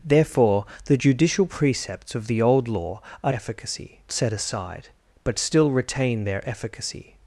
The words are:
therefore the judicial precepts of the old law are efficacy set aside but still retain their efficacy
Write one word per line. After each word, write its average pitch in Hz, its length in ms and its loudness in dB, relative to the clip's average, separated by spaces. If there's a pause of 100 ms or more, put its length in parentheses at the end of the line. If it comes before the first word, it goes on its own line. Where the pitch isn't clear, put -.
therefore 131 600 4 (200)
the 143 120 4
judicial 143 520 2
precepts - 680 -4
of 110 120 -6
the 113 140 0
old 120 280 4
law 92 320 -6 (220)
are 139 100 0
efficacy - 800 -10
set 113 220 -2
aside 92 560 -8 (340)
but 117 160 -4
still 156 320 2
retain 127 520 -2
their 101 240 -4
efficacy - 680 -12 (100)